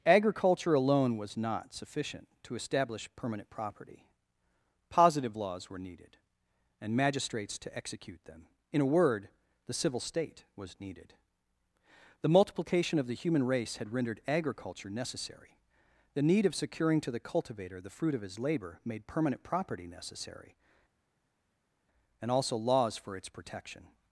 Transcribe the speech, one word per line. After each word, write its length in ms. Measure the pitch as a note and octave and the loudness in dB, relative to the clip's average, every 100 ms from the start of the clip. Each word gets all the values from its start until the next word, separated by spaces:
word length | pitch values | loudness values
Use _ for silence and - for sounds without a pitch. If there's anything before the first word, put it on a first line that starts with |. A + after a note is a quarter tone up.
"Agriculture 680 | E3 G3 G#3+ - F#3+ F3+ F3 | 8 6 6 2 2 2 4
alone 420 | D3 C3 C#3+ B2+ | 4 6 4 4
was 220 | A2 G#2 A2+ | 0 -4 -4
not 360 | A2+ G2+ - | -2 -2 -6
sufficient 540 | - - D3+ C#3+ E2 - _ | -14 -8 -8 -6 -10 -16 _
to 140 | - | -10
establish 600 | A2+ - C#3 C3 G#2+ - | -8 -2 0 0 -4 -12
permanent 360 | - B2 G#2+ - | -8 -6 -6 -10
property; 560 | - G#2+ - - - _ _ _ _ _ _ _ _ _ | -8 -8 -8 -20 -20 _ _ _ _ _ _ _ _ _
positive 460 | - E3+ D3 B2 | 6 8 6 -4
laws 340 | G#2+ G2 F2+ - | -4 -6 -8 -10
were 80 | F#2 | -10
needed, 400 | F#2 E2+ - _ _ _ _ _ _ _ | -10 -14 -20 _ _ _ _ _ _ _
and 160 | G#2+ | -2
magistrates 640 | A#2 C#3 C#3 - A#2 G2+ - | 2 2 0 -4 -6 -8 -10
to 180 | - B2 | -10 -10
execute 480 | - G#2+ - F2 | -10 -12 -14 -18
them; 220 | - D#2+ E2 _ _ | -18 -20 -20 _ _
in 100 | D3 | 0
a 40 | |
word, 440 | C3+ E3 D#3+ G#2+ G2 _ _ _ - | 4 6 4 2 -6 _ _ _ -10
the 80 | |
civil 240 | A#2+ E3 B2 | -2 -2 -2
State 440 | - E3 D3+ - _ | -4 -4 -6 -10 _
was 240 | - F#2+ - | -14 -14 -12
needed. 340 | G2 F2+ - _ _ _ _ _ _ _ _ - - _ | -14 -14 -20 _ _ _ _ _ _ _ _ -20 -20 _
"The 120 | D3+ | 6
multiplication 640 | F3 G3+ - E3+ F3 E3 D#3+ | 6 6 -2 0 0 2 0
of 80 | |
the 80 | B2 | 0
human 300 | A#2 F3 D#3+ | -4 0 2
race 320 | B2+ C3 G#2+ | 2 0 -2
had 180 | - G#2+ | -8 -4
rendered 300 | B2 A#2 G#2+ | -2 -2 -4
agriculture 640 | - D#3 D3+ A2+ G2 F2 G2 | -2 -2 -2 -6 -10 -12 -8
necessary; 680 | G#2+ B2+ - - - - _ _ _ _ _ _ | -6 -6 -8 -12 -14 -20 _ _ _ _ _ _
the 80 | - | 0
need 240 | D3 G3+ G3 | 4 6 4
of 80 | |
securing 440 | - D3 - D#3+ D#3 | 0 -6 0 2 2
to 100 | D3 | 2
the 80 | A#2 | -2
cultivator 600 | - E3+ - G#2+ F#2 F#2 | 0 -4 -4 -10 -10 -10
the 120 | G2 | -12
fruit 240 | - E3 | -2 0
of 80 | C3+ | 0
his 160 | G2+ G2 | -4 -4
labor 400 | C3+ D#3 F2+ E2+ | -2 -2 -4 -8
made 220 | A2+ A2 | -6 -6
permanent 380 | - E3 D#3 B2+ | -6 0 0 -2
property 420 | - F3 F#3+ F#2 | -4 -4 -2 -8
necessary, 680 | F2 F2 - - - - - _ _ _ _ _ _ _ _ _ _ _ _ _ _ _ _ _ | -10 -14 -14 -12 -14 -14 -20 _ _ _ _ _ _ _ _ _ _ _ _ _ _ _ _ _
and 100 | A#2 | 0
also 240 | B2+ C3 | 0 0
laws 420 | A#2 A#2 C3 A2+ - | -2 2 4 4 -2
for 200 | - F#2+ | -12 -12
its 120 | - | -12
protection. 600 | - - G2+ - - F2 _ _ | -16 -12 -12 -12 -18 -20 _ _